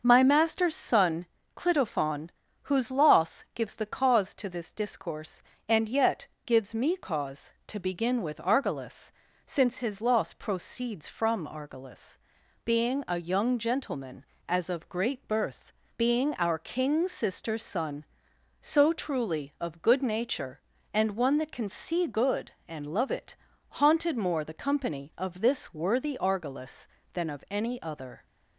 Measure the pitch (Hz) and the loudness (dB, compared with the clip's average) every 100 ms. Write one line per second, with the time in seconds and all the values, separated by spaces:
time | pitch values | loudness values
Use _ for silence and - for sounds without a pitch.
0 | 240 247 262 294 320 - 359 - - 226 | 8 8 8 6 4 2 0 0 2 4
1 | 180 165 180 _ _ - 359 311 240 - | 4 0 -8 _ _ -2 2 2 2 0
2 | 156 147 151 _ _ _ - 269 240 262 | 0 -2 -8 _ _ _ 0 0 0 4
3 | 302 196 165 - - - 220 - 214 - | 6 6 4 -8 -12 -6 -6 -4 -8 0
4 | 262 240 185 - 196 170 - - 202 - | 4 4 2 -6 -8 -8 -8 -6 -6 -6
5 | - 151 156 - _ _ - 226 214 262 | -8 -8 -10 -16 _ _ 0 0 2 4
6 | 269 - - _ - 226 202 220 277 370 | 4 2 -12 _ 2 2 2 -2 0 -2
7 | - 156 139 139 - _ - 202 180 180 | -2 -4 -4 -10 -16 _ -10 -4 -4 -2
8 | 233 247 180 - 160 233 233 143 120 - | 0 0 -2 -4 2 2 2 -4 -8 -12
9 | - _ _ _ - - 247 - 226 196 | -16 _ _ _ -4 2 2 2 -6 -2
10 | 233 240 170 - - 185 - - 247 185 | 2 2 0 -6 -4 -4 -4 -6 -6 -8
11 | - - 226 220 147 151 147 135 131 101 | -12 -2 -2 0 -4 -8 -10 -12 -14 -14
12 | - - _ _ _ _ - 233 233 277 | -18 -18 _ _ _ _ 0 2 2 -2
13 | - 175 170 185 233 247 226 262 - 147 | -2 -4 0 0 2 0 0 -2 -2 -6
14 | 131 131 - _ - 180 175 170 - 180 | -6 -14 -18 _ -2 -2 0 -6 -4 -2
15 | 208 269 _ 220 170 - - _ _ - | -2 -2 _ -2 -2 -6 -20 _ _ -2
16 | 233 240 285 - 175 160 - 247 262 302 | 0 2 0 0 0 -2 -4 -2 2 2
17 | 359 - 208 - - 220 - 185 156 143 | 0 0 -2 -2 -4 -4 -4 -4 -2 -6
18 | - _ _ _ _ _ - 294 294 320 | -12 _ _ _ _ _ 0 4 4 2
19 | - 262 226 156 139 _ 170 - 220 254 | -4 -2 0 -2 -4 _ -8 0 2 4
20 | 254 214 233 - 131 127 _ _ _ 208 | 2 -2 -4 -4 -6 -10 _ _ _ 0
21 | 220 202 254 294 302 - 208 - - 339 | 0 2 2 2 0 -4 -4 -4 -2 0
22 | 330 214 262 165 - _ - 160 147 175 | 0 2 2 0 -4 _ -12 -8 -4 -2
23 | 254 180 - - _ _ _ - 294 320 | 0 -4 -6 -20 _ _ _ 2 4 4
24 | 330 254 185 165 151 - 277 285 220 143 | 2 0 0 0 -4 -6 -2 0 0 -4
25 | 139 - 185 185 226 285 - 156 175 247 | -8 -6 -6 2 2 2 -6 -4 0 0
26 | 294 277 185 190 156 131 127 - - _ | -2 -2 0 0 -4 -8 -12 -14 -18 _
27 | _ - 160 147 - 202 226 247 165 151 | _ -4 -4 -6 -6 -4 -4 -4 -8 -8
28 | 131 120 _ _ _ | -10 -12 _ _ _